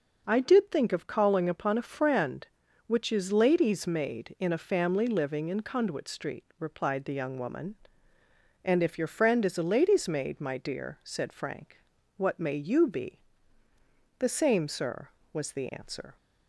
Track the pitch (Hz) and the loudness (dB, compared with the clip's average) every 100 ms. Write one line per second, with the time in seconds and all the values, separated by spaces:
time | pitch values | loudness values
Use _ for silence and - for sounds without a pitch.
0 | _ _ - 233 254 381 392 330 233 175 | _ _ 0 0 8 8 8 0 2 0
1 | - - 202 196 175 - 208 220 - - | -2 2 4 4 2 0 -2 -2 -4 0
2 | 302 254 143 135 - _ _ _ - 226 | 2 4 0 -4 -14 _ _ _ -2 -2
3 | - 220 185 208 240 349 262 190 180 160 | 0 -2 2 4 4 6 4 2 -2 -2
4 | 139 113 - - 185 165 - 185 175 190 | -2 -6 -12 -4 -2 -2 -2 0 2 0
5 | 240 202 143 151 160 202 214 254 220 143 | 0 0 0 -2 -4 -6 -4 -2 -2 -4
6 | - - 156 - _ _ 160 - 151 135 | -10 -8 -8 -8 _ _ -10 -4 -2 -2
7 | 139 139 131 131 123 123 165 214 - _ | -4 -6 -6 -6 -8 -8 -10 -12 -20 _
8 | _ _ _ _ _ _ - 180 165 - | _ _ _ _ _ _ 0 0 0 -2
9 | 160 - 226 240 196 175 165 226 370 392 | -8 2 2 4 0 -2 0 2 4 2
10 | - 151 139 139 139 131 147 135 131 143 | 2 -4 -4 -6 -8 -6 -6 -8 -8 -12
11 | - - 127 - 143 - - _ _ _ | -12 -6 -6 -6 -10 -10 -16 _ _ _
12 | _ - 190 - 160 143 143 277 320 143 | _ -4 -4 -2 -4 -4 0 2 2 0
13 | - _ _ _ _ _ _ _ _ _ | -8 _ _ _ _ _ _ _ _ _
14 | _ _ 254 - 311 202 147 - 131 - | _ _ -2 2 2 2 0 -4 -6 -8
15 | 139 _ _ 156 147 - 127 - - - | -16 _ _ -8 -6 -6 -8 -10 -12 -14
16 | 135 - _ _ | -14 -18 _ _